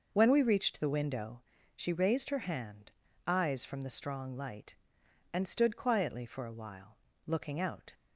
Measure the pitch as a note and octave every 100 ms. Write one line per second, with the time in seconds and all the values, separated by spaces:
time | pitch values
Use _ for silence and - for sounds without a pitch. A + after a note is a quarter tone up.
0 | _ G3+ A3+ D4 A#3+ B3 - - D3 D3
1 | D3 B2+ G#2+ A#2+ _ _ _ - - E3+
2 | F#3 C4 - C#4 F#3 C#3+ A2 G#2 - _
3 | _ _ - F#3 E3 C3+ - C#3 C3+ -
4 | C#3+ C3+ C3 B2+ C3+ G#2+ - - _ _
5 | _ _ _ F3+ F#3+ - A#3 A3 B3 A3
6 | D3 B2 A#2+ - A#2 A2+ A2 F#2+ G2+ -
7 | _ _ - D#3+ - C#3+ F3+ G#2+ - -
8 | _